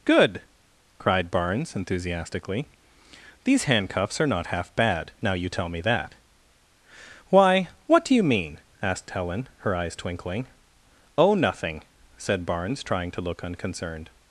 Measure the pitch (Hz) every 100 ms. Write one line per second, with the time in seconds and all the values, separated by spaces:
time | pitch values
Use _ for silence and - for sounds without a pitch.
0 | - 320 180 - - _ _ _ _ _
1 | - 92 87 92 87 104 165 - 90 92
2 | 90 85 80 92 - 101 147 _ _ _
3 | - - - _ - 269 - 113 95 -
4 | 98 - 151 92 82 90 90 - 113 98
5 | - - 104 92 90 - 87 85 107 113
6 | - - _ _ _ _ _ _ _ -
7 | - - _ 190 190 185 180 - - 330
8 | 330 254 175 110 78 76 _ _ 98 92
9 | - 98 87 92 131 _ 113 90 85 -
10 | 95 87 - 98 127 _ _ _ _ _
11 | _ - 180 208 113 - 85 78 - _
12 | - - - 98 87 85 92 139 - 95
13 | 87 - 87 82 87 85 98 87 87 80
14 | 80 _ _